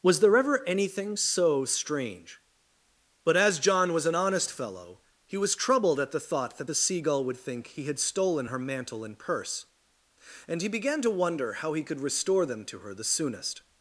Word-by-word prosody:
Was 185 -1 +6
there 210 -2 +8
ever 270 0 +3
anything 195 +2 -1
so 175 -9 +3
strange? 125 -6 -3 0.8
But 165 - +4
as 200 -3 +5
John 185 +1 +4
was 165 0 0
an 165 - +2
honest 185 0 +1
fellow, 90 -8 -11 0.3
he 195 - -6
was 200 0 +2
troubled 265 - +3
at - - -1
the - - -3
thought 470 - -4
that - - -9
the - - -6
Seagull 155 -7 +2
would 130 0 -4
think 125 -2 -10
he 150 -2 -10
had 145 -2 -4
stolen 175 -9 +1
her 130 +2 -6
mantle 130 -3 -6
and 110 -1 -13
purse. - - -4 0.8
And 165 0 -4
he 210 - -1
began 275 +8 -1
to 230 -3 +2
wonder 175 -7 -1
how 155 0 -4
he 155 0 -2
could 155 -2 -7
restore 145 +7 +2
them 120 -7 -8
to - - -11
her - - -14
the - - -13
soonest. - - -1
165 Hz, 195 wpm, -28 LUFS, 135-195 Hz, 0.8 s, there